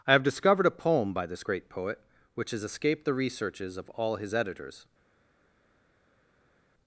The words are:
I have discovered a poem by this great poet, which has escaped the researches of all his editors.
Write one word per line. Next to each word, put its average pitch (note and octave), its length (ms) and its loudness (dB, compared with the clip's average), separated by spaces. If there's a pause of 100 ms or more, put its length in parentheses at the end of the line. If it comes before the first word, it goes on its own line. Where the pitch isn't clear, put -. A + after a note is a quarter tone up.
I C3+ 60 8
have C#3 100 6
discovered F#3 420 4
a E3+ 60 6
poem B2+ 420 2
by F2+ 140 -2
this F2 160 -10
great - 280 -4
poet, F#2 300 -6 (360)
which A#2 160 -6
has G#2+ 120 -4
escaped D3+ 420 -2
the C#3+ 100 0
researches G2+ 640 -4
of F#2 140 -12
all A2 260 -2
his G2+ 160 -6
editors. F2+ 560 -4 (2000)